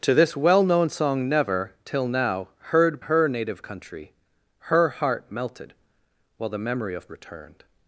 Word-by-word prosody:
To 130 - +3
this 165 0 +5
well 175 +7 +5
known 175 -3 +3
song, 135 -4 -1
never, 95 -11 0
till 135 -2 -3
now, 120 -7 -2
heard 165 -1 +2
her 160 0 +2
native 120 -6 -5
country, 75 - -14 0.5
her 165 -1 +3
heart 135 -9 -3
melted, 120 +2 -8 0.6
while 110 -1 -6
the 105 - -6
memory 110 -3 -4
of 90 - -11
returned. - - -17
135 Hz, 150 wpm, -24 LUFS, 115-160 Hz, 0.6 s, this